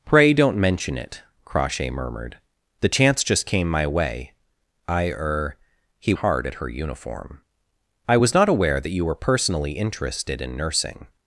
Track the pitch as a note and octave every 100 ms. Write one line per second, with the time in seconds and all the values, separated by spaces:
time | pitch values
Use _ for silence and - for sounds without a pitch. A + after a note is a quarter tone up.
0 | - D3+ D3 D3 C#3 G2+ F#2+ F2+ - C2
1 | - - _ _ _ - C#2 - C2 C2
2 | B1 A1+ A#1+ - _ _ _ _ G2 -
3 | C3+ C3+ - G#2 - G2 E2+ D#2 D2+ E2
4 | D2 A#1+ B1+ _ _ _ _ _ - F2
5 | F2 - D2+ D2+ D2 - _ _ _ _
6 | - F#2+ G#2 C#2 B1+ - C2 A#1+ D#2 -
7 | A#1+ A#1 - - _ _ _ _ _ _
8 | - A#2+ A#2 F3+ G3+ C3 E2 C#2 D#2 F2+
9 | E2 D#2 - B2+ - D#2+ D2 D2+ G#2+ -
10 | C2 - - B1 B1+ B1+ D#2+ - - -
11 | - _